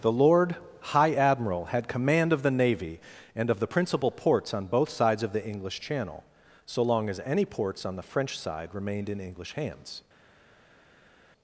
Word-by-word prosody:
The 115 - +4
Lord 170 +8 +6 0.2
High 150 +1 +4
Admiral 120 -11 +2
had 120 +2 -2
command 150 +7 +2
of 155 -4 +3
the 140 - +4
navy, 120 -11 +1 0.4
and 115 +1 -1
of 115 - +1
the - - -1
principal 175 0 +1
ports - - +1
on 95 -1 -4
both 135 +9 +2
sides 115 -6 +2
of 110 -2 -4
the 110 - -2
English 100 -3 -7
Channel, - - -6 0.4
so 120 - 0
long 115 -3 +1
as 100 0 -5
any 195 +9 +1
ports 95 - -5
on 95 0 -6
the 90 - -10
French 135 -1 -3
side 80 +4 -8
remained 100 +1 -5
in 100 -1 -5
English 90 -2 -11
hands. - - -8
115 Hz, 180 wpm, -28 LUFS, 100-140 Hz, 0.4 s, Lord